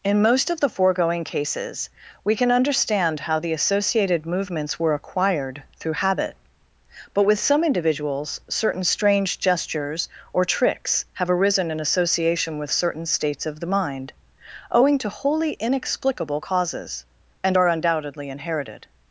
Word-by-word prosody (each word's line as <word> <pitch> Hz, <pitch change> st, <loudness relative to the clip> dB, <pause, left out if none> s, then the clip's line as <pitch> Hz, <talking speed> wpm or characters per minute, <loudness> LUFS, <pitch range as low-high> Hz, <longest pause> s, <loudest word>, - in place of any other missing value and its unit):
In 200 Hz, +1 st, +2 dB
most 240 Hz, +9 st, +4 dB
of 345 Hz, -2 st, -2 dB
the 285 Hz, -, +2 dB
foregoing 180 Hz, -4 st, +1 dB
cases, 145 Hz, -1 st, -3 dB, 0.4 s
we 215 Hz, +2 st, +2 dB
can 245 Hz, +3 st, +2 dB
understand 225 Hz, -, +2 dB
how 160 Hz, +1 st, -1 dB
the 165 Hz, +1 st, -2 dB
associated 195 Hz, 0 st, +2 dB
movements 170 Hz, -4 st, -3 dB
were 160 Hz, -2 st, +2 dB
acquired 145 Hz, -5 st, -2 dB, 0.2 s
through 160 Hz, -, -4 dB
habit; 190 Hz, +4 st, 0 dB, 0.8 s
but 205 Hz, -, +3 dB
with 210 Hz, +1 st, +4 dB
some 290 Hz, +8 st, +3 dB
individuals, 150 Hz, -, -1 dB
certain 185 Hz, -4 st, -1 dB
strange 200 Hz, +1 st, +2 dB
gestures 165 Hz, -3 st, -1 dB, 0.2 s
or 180 Hz, -, +3 dB
tricks 180 Hz, -, +1 dB
have 180 Hz, -1 st, -2 dB
arisen 185 Hz, -2 st, +2 dB
in 155 Hz, -, -4 dB
association 165 Hz, -1 st, +1 dB
with 150 Hz, -3 st, -6 dB
certain 165 Hz, 0 st, 0 dB
states 145 Hz, -2 st, 0 dB
of 155 Hz, -1 st, -6 dB
the 170 Hz, -, -6 dB
mind, 145 Hz, -8 st, -2 dB, 0.6 s
owing 275 Hz, +4 st, +5 dB
to 215 Hz, -, -4 dB
wholly 295 Hz, +9 st, -1 dB
inexplicable 235 Hz, -, -2 dB
causes, 180 Hz, -, -3 dB, 0.4 s
and 190 Hz, -1 st, +3 dB
are 180 Hz, -1 st, +5 dB
undoubtedly 155 Hz, -4 st, -1 dB
inherited. 140 Hz, +1 st, -6 dB
180 Hz, 140 wpm, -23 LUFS, 155-205 Hz, 0.8 s, owing